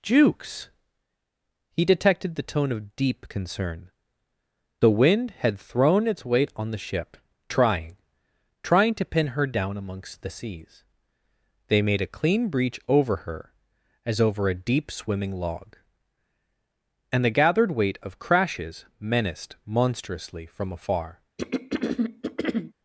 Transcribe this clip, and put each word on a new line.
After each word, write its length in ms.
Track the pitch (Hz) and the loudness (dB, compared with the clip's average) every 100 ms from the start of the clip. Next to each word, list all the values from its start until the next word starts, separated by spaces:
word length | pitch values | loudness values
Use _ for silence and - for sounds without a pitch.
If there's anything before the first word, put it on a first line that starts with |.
Jukes!" 640 | - 262 269 - - - - _ _ _ _ _ _ _ _ _ _ | 4 6 6 4 -12 -16 -18 _ _ _ _ _ _ _ _ _ _
He 140 | - | -2
detected 480 | 170 185 202 180 180 | 2 4 4 2 -4
the 160 | 160 - | -6 -4
tone 220 | 151 143 | -2 -2
of 240 | 113 104 | -4 -8
deep 340 | - 135 120 - | -2 -2 -2 -8
concern. 640 | 98 90 - 92 85 87 _ _ _ _ _ _ _ _ _ | -6 -6 -4 -4 -6 -14 _ _ _ _ _ _ _ _ _
The 120 | 117 | 4
wind 400 | 107 139 214 247 - | 6 4 4 -2 -2
had 200 | 117 101 | -2 -2
thrown 480 | - 120 139 196 226 | -6 2 4 4 0
its 180 | 202 | -4
weight 280 | 123 120 139 | 0 0 0
on 160 | - 110 | -4 -6
the 60 | 110 | -6
ship, 400 | - 90 - - _ _ _ | -4 -6 -6 -18 _ _ _
trying 460 | - 120 90 80 - _ _ _ _ _ _ | 2 2 2 -6 -18 _ _ _ _ _ _
trying 320 | - 180 220 | 2 4 4
to 120 | 220 | 0
pin 240 | 175 165 151 | -2 0 0
her 180 | 127 139 | 0 -2
down 300 | 113 95 101 | 0 -2 -6
amongst 440 | 98 95 - - | -8 -10 -12 -12
the 80 | - | -12
seas. 540 | - 117 85 80 _ _ _ _ _ _ _ _ _ _ | -8 -10 -10 -16 _ _ _ _ _ _ _ _ _ _
They 120 | 107 | 4
made 200 | 104 101 | 4 2
a 60 | 95 | -2
clean 420 | - 156 214 240 | -2 0 2 0
breach 300 | 135 127 - - | 0 0 -4 2
over 280 | 143 127 95 | 4 4 -2
her, 380 | - 80 - _ _ _ _ _ | -4 -10 -12 _ _ _ _ _
as 160 | - 104 | -6 2
over 260 | 110 104 98 | 2 4 0
a 160 | 92 | 0
deep 280 | 104 135 - | 0 -2 -2
swimming 420 | - - 101 101 | -10 -4 -4 -4
log; 420 | 92 85 80 - - _ _ _ _ _ _ _ _ _ _ _ _ _ | -4 -6 -6 -12 -20 _ _ _ _ _ _ _ _ _ _ _ _ _
and 140 | 127 | 0
the 120 | 123 113 | 2 4
gathered 360 | 156 185 226 | 4 4 0
weight 260 | 123 101 - | 2 0 0
of 200 | 98 - | -12 -14
crashes 640 | - 175 185 - 82 - - _ | 0 2 2 -4 -10 -12 -20 _
menaced 560 | 107 120 104 80 - - - | -2 0 0 -6 -16 -18 -4
monstrously 800 | 110 127 120 - 85 - 85 82 | 0 0 -2 -8 -10 -10 -14 -14
from 240 | - 95 | -8 -8
afar. 500 | 87 - 90 82 - _ - - - - - - - 220 - - - 302 226 160 _ | -6 -4 -4 -4 -16 _ -12 -8 -8 -6 -6 -4 -2 -4 -6 -10 -6 -4 -4 -8 _